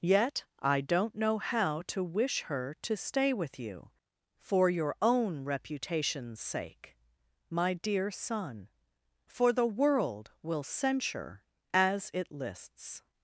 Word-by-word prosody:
Yet 200 +10 +4
I 140 0 +3
don't 175 +10 +1
know 220 0 +1
how 190 -8 0
to 185 +1 -3
wish 210 +9 +1
her 140 -1 -4
to 220 -2 -1
stay 270 +7 +2
with 160 - -4
you, 105 -7 -9 0.5
for 185 -2 +4
your 160 -4 -1
own 220 - +3
reputation's 140 - -3
sake, - - -7 0.5
my 175 +2 +1
dear 195 +2 -1
son; 160 - -5 0.6
for 245 0 +4
the 240 0 +3
world 220 - +1
will 160 -2 -2
censure 265 - -2 0.3
as 190 +2 +4
it 185 -3 -3
lists. 130 - -9
180 Hz, 125 wpm, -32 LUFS, 140-220 Hz, 0.6 s, Yet